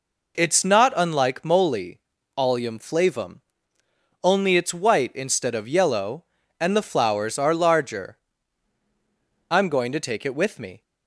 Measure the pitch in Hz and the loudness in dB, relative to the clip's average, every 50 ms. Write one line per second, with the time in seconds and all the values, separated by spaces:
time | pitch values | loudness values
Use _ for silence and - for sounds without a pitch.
0 | _ _ _ _ _ _ _ - 170 160 - - - 185 196 214 247 269 247 170 | _ _ _ _ _ _ _ -2 -2 0 0 0 2 4 4 6 4 4 2 0
1 | 175 170 160 143 131 127 135 - - 160 170 185 190 160 123 101 90 87 - _ | -2 0 0 0 0 0 -2 -6 -2 2 2 2 2 2 -2 -4 -6 -10 -14 _
2 | _ _ _ _ _ _ _ - 135 127 127 123 120 117 113 110 - - 156 160 | _ _ _ _ _ _ _ -2 0 0 0 -2 -2 -6 -8 -10 -12 -4 -2 0
3 | 185 185 139 120 101 90 87 - _ _ _ _ _ _ _ _ _ _ _ _ | 0 0 0 -2 -8 -8 -12 -20 _ _ _ _ _ _ _ _ _ _ _ _
4 | _ _ _ _ - 180 196 196 196 190 180 175 170 - - 170 180 226 214 160 | _ _ _ _ 2 2 4 4 4 4 2 2 2 0 -8 0 2 4 4 4
5 | 127 107 _ 131 135 131 - - - 123 113 110 104 113 143 180 190 156 120 104 | 2 -2 _ -10 -6 -4 -4 -2 -2 -2 -4 -4 -6 -2 0 2 2 2 0 -2
6 | 98 101 127 165 _ _ _ _ _ _ _ _ 165 180 202 214 196 - - 151 | -4 -6 -8 -10 _ _ _ _ _ _ _ _ -2 0 0 0 -2 0 0 0
7 | 120 110 104 104 104 110 - - 139 151 165 165 175 165 165 160 139 - 113 98 | 2 2 0 0 -2 -4 -4 -2 0 0 0 2 2 2 2 2 0 -4 -10 -10
8 | 92 - - _ _ _ _ _ _ _ _ _ _ _ _ _ _ _ _ _ | -10 -12 -18 _ _ _ _ _ _ _ _ _ _ _ _ _ _ _ _ _
9 | _ _ _ _ _ _ _ _ _ _ 165 185 202 175 143 131 120 123 135 160 | _ _ _ _ _ _ _ _ _ _ 2 2 2 2 0 0 0 0 -4 -6
10 | - 135 113 101 - 143 123 143 185 214 - - 113 92 95 104 _ _ _ _ | -4 -4 -6 -4 -6 -6 -2 -2 -2 -4 -4 -10 -14 -14 -14 _ _ _ _ _
11 | _ | _